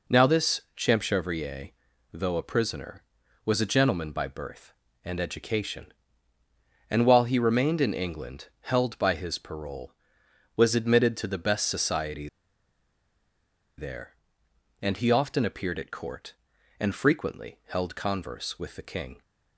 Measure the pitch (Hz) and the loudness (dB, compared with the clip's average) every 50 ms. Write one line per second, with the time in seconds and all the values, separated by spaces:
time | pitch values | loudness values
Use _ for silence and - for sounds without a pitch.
0 | _ _ - 123 131 131 160 165 156 - - - _ _ _ - - - 117 110 | _ _ 6 6 8 8 6 2 2 0 -4 -4 _ _ _ -2 2 4 4 4
1 | - - 107 95 85 90 85 80 76 71 69 67 69 - _ _ _ _ _ _ | 2 0 0 0 0 -2 -4 -4 -4 -6 -6 -8 -12 -12 _ _ _ _ _ _
2 | _ _ - 85 95 90 87 82 - - - 120 113 - - 71 65 67 - - | _ _ -8 -4 -2 -2 -2 -2 -4 0 0 0 0 0 -4 -8 -10 -12 -14 -18
3 | _ _ _ _ _ _ _ _ _ 110 104 98 110 95 - 135 139 135 98 85 | _ _ _ _ _ _ _ _ _ -2 0 0 0 2 4 4 4 4 2 0
4 | 80 78 71 78 69 69 - - 71 65 - - - - _ _ _ _ _ _ | -4 -4 -4 -4 -4 -4 -4 -8 -10 -10 -10 -16 -20 -20 _ _ _ _ _ _
5 | _ 90 90 87 87 82 - - - - 113 107 101 - - - - - - _ | _ -6 -4 -4 -4 -4 -6 -10 -4 -2 -2 -2 -2 -4 -10 -12 -14 -16 -20 _
6 | _ _ _ _ _ _ _ _ _ _ _ _ _ _ _ _ _ _ - 113 | _ _ _ _ _ _ _ _ _ _ _ _ _ _ _ _ _ _ 2 4
7 | 117 127 123 123 120 120 131 123 117 113 113 123 131 151 165 160 143 110 85 - | 6 8 8 8 6 4 2 2 4 4 4 4 2 2 2 0 0 0 0 -2
8 | 92 87 80 76 67 62 65 67 - - _ _ - - 127 123 127 120 - _ | -4 -4 -6 -8 -10 -10 -12 -14 -16 -20 _ _ -6 0 0 0 0 0 -2 _
9 | 101 95 90 80 90 85 - - - - 78 78 76 71 69 67 64 - _ _ | 0 0 0 0 -4 -6 -8 -8 -8 -10 -10 -8 -8 -8 -8 -10 -10 -14 _ _
10 | _ _ _ _ _ _ _ _ _ _ _ - 117 113 107 120 113 117 117 120 | _ _ _ _ _ _ _ _ _ _ _ 4 4 6 6 0 2 4 6 6
11 | 123 117 117 - - 98 98 87 82 104 104 - - - - 90 - - 85 80 | 6 4 2 -2 -6 -6 -6 -4 0 -2 0 0 -2 -4 -2 -2 -2 -2 -2 -2
12 | 80 76 76 - 147 147 _ _ _ _ _ _ _ _ _ _ _ _ _ _ | -2 -4 -6 -8 -10 -12 _ _ _ _ _ _ _ _ _ _ _ _ _ _
13 | _ _ _ _ _ _ _ _ _ _ _ _ _ _ _ - 73 69 64 62 | _ _ _ _ _ _ _ _ _ _ _ _ _ _ _ -12 -10 -10 -10 -10
14 | 60 - _ _ _ _ _ _ _ _ _ _ _ _ _ _ - 98 95 - | -12 -16 _ _ _ _ _ _ _ _ _ _ _ _ _ _ -4 -4 -4 0
15 | 120 117 117 127 143 143 - 143 117 95 - - - 90 85 90 - _ - - | 2 4 4 4 2 0 0 0 0 0 -2 -4 -4 -4 -4 -4 -8 _ -10 -8
16 | - 65 64 - - - - _ _ _ _ _ _ _ _ _ 107 101 95 - | -8 -8 -8 -10 -14 -20 -20 _ _ _ _ _ _ _ _ _ -2 -2 -2 2
17 | - 143 - - - - - - 55 - - _ _ - - 90 92 87 - - | 2 2 2 2 -2 -8 -6 -8 -14 -14 -14 _ _ -4 -2 -2 -2 -2 -6 -4
18 | - 101 98 95 - - 58 - - - - - 87 - - - - - - 92 | -2 -2 -2 -2 -4 -8 -10 -10 -10 -12 -8 -8 -10 -10 -10 -14 -14 -8 -8 -8
19 | 71 64 - - _ _ _ _ _ _ _ | -8 -8 -12 -18 _ _ _ _ _ _ _